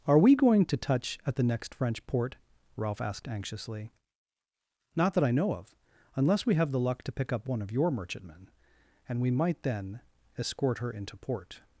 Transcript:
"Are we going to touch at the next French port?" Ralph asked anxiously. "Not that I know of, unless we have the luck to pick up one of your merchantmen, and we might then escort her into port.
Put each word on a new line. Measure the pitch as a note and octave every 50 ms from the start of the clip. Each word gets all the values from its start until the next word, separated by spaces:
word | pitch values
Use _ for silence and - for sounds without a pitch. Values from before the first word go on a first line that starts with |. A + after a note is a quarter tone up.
| _
"Are | - D3
we | D#3 F3 B3+ C#4
going | C4 C#4 B3 A3 G#3 F3+
to | - -
touch | B2 - - C3+ B2+ - - - - _
at | C#3+ B2
the | - B2+
next | A#2+ A#2 A#2 - - -
French | - C3+ A#2+ A2+ - _
port?" | - - B2 A#2+ C3 - _ _ _ _ _ _ _ _
Ralph | - G#2+ G#2+ G#2 -
asked | A#2+ G#2+ G2+ - -
anxiously. | C3 A2+ G2+ G2 - A2 G#2 - - A2 G#2+ G#2+ A2 _ _ _ _ _ _ _ _ _ _ _ _ _ _ _ _ _ _ _ _ _
"Not | E3 E3+ F#3+ -
that | F#3 D3
I | B2
know | A#2+ C#3 F#3 G#3+ B2
of, | F2+ G2+ - _ _ _ _ _ _ _ _ _
unless | C3+ C3+ D3+ G3+ G#3 -
we | B3 G3
have | D#3 E3 D3
the | C3 B2+
luck | B2 B2 B2+ - -
to | -
pick | - - C3 -
up | B2+ A2 -
one | B2+ B2+ A2
of | G2+ G2
your | A2 B2+ D#3 F3
merchantmen, | C#3+ G#2+ F2+ - - G#2+ F#2+ F2 D#2 F2 F#2+ _ _ _ _ _ _ _ _ _ _ _ _
and | - B2 A#2+
we | B2 B2+
might | B2 B2+ D#3+ F3+ E3 _ -
then | C#3 A2+ G#2 G2 F#2+ G2+ A#2+ _ _ _ _ _ _ _
escort | - A#2+ - - - C#3+ C3 A#2+ -
her | B2 A#2+
into | A2+ G#2 G2+ - -
port. | - - - B2+ G2 F2+ _ - - _ _ _ _